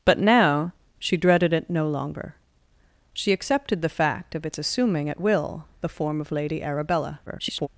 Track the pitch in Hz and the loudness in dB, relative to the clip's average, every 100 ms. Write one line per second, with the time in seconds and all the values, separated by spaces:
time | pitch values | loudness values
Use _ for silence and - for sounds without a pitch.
0 | - - 202 240 170 147 170 - _ _ | 4 4 6 6 6 2 -2 -8 _ _
1 | - 175 180 175 170 160 - 170 156 143 | -2 2 4 4 4 0 0 -2 -2 -2
2 | 143 151 - - _ _ _ _ _ _ | -6 -8 -12 -14 _ _ _ _ _ _
3 | _ - - 190 - 277 - 185 160 - | _ -4 0 0 0 -2 0 -2 -2 0
4 | 156 135 - 160 156 - 151 - 247 160 | -2 -2 -8 -8 -8 -6 -4 0 0 0
5 | 147 147 202 190 - - - _ 170 - | -2 -2 2 2 0 -8 -14 _ -8 -4
6 | 151 151 147 151 151 160 - 143 151 170 | -4 -2 -4 -4 -4 -4 -4 -4 0 -2
7 | 143 147 - - - - 151 | -2 -10 -14 -10 -8 -6 -6